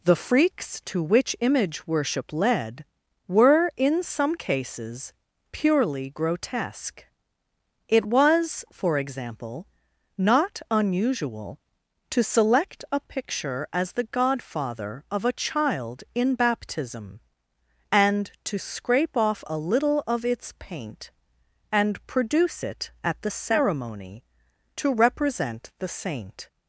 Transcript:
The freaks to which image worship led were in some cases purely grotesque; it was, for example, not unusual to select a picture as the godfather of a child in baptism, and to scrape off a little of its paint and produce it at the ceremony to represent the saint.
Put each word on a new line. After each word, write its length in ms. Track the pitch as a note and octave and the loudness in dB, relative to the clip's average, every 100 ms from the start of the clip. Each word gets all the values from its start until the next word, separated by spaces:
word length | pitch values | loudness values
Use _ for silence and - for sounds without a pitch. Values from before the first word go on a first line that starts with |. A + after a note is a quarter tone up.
The 120 | F3 | 4
freaks 640 | E3+ - B3 F4 - - - | 2 4 4 4 0 -14 -12
to 180 | - F#3 | -6 -4
which 320 | D#3 A3+ - - | 4 4 2 -2
image 440 | B3 C#4 F#3 - | 2 2 0 -4
worship 480 | - D#3+ C#3+ C#3+ - | -2 -2 0 -4 -4
led 520 | D#3 G#3+ G3 A2+ B2+ - _ _ _ - | 0 0 0 -2 -10 -18 _ _ _ 0
were 440 | F#3+ B3+ D#4 F4 - | 6 6 6 2 0
in 240 | C4+ E4 | 2 2
some 320 | F4 - C#4+ | -2 -2 0
cases 800 | E4 - C3+ B2+ - A2+ A#2+ - _ _ _ _ | -2 -2 -2 -2 -8 -10 -10 -14 _ _ _ _
purely 580 | - D4+ D4+ G3 C3+ C3+ | -2 2 4 2 -2 -6
grotesque; 960 | C#3+ D#3+ F3 - A#3+ A#2+ - - - - _ _ _ _ _ _ _ _ | -2 -2 -2 -4 -6 -6 -8 -14 -14 -20 _ _ _ _ _ _ _ _
it 180 | A3 | 2
was, 600 | G#3+ B3 D4 E4 E4 - - | 4 4 6 6 2 -6 -14
for 240 | - F#3 D3 | -2 0 0
example, 680 | C#3 B2+ A#2+ A2+ A2+ C3 G3+ _ _ _ _ - | -2 -6 -8 -8 -10 -10 -12 _ _ _ _ 0
not 420 | F#3+ B3+ F#4+ - - | 4 4 2 -6 -2
unusual 880 | A3 G#3 F3+ A3+ C4 C3+ G#2+ G2 - _ _ _ _ _ | 0 2 0 0 -2 -6 -6 -10 -12 _ _ _ _ _
to 140 | - | 0
select 600 | A3+ A3+ G#3+ B3 F#4+ - - | 2 2 4 2 0 -10 -6
a 80 | C#4+ | -6
picture 680 | _ C4+ - - D3 B2+ D3 | _ -10 -6 -6 -4 -4 -4
as 200 | F3 F3+ | -4 -2
the 180 | - A3+ | -4 -4
godfather 920 | B3 B3+ C4+ - D#3+ C3 A2+ G#2 A#2+ _ | 0 0 0 -4 -4 -4 -4 -8 -8 _
of 120 | G#3 | -2
a 120 | A#3 | -2
child 680 | - - D4+ D4+ D#3 A#2 B2 - | -2 -4 0 0 0 -4 -10 -6
in 180 | A#3+ B3+ | -2 0
baptism, 880 | B3+ A#3+ A#3 - - B2+ A#2 G2+ F#2 _ _ _ _ _ _ _ | 2 2 0 -6 -6 -6 -8 -12 -16 _ _ _ _ _ _ _
and 400 | G#3 G3+ G3+ G3+ _ | 4 4 2 -4 _
to 140 | - G3+ | -8 -6
scrape 580 | - - - B3 D#4+ | -8 -10 0 2 2
off 280 | B3 G#3+ G#3 | 0 0 0
a 120 | - D#3 | -6 -6
little 460 | D#3+ A#3+ D4 D4 - | 0 0 2 0 0
of 180 | A#3 | -2
its 300 | A#3+ A#3+ - - | 0 -4 -6 -16
paint 540 | - D#3+ A2 - - _ _ _ _ _ _ | -10 -10 -10 -12 -20 _ _ _ _ _ _
and 340 | G#3 G#3 G3+ - | 0 2 -2 -2
produce 560 | B3+ A3+ D4+ F4 - | -2 2 2 2 0
it 280 | G#2+ - - _ | -8 -6 -12 _
at 160 | E3+ D#3+ | -4 -2
the 100 | G#3 | -6
ceremony 960 | - - D#4+ B3+ D3 A#2 G#2+ F#2 G#2+ _ _ _ _ _ - | -8 0 2 2 0 -4 -8 -12 -14 _ _ _ _ _ -4
to 180 | C#4+ | -2
represent 800 | A#3 A#3 - D4 - C3 A2+ - _ | 4 4 4 -4 -2 -4 -6 -14 _
the 100 | F3+ | -10
saint. 640 | - F#3+ C#3 F#2 - - _ | -6 -6 -6 -8 -14 -20 _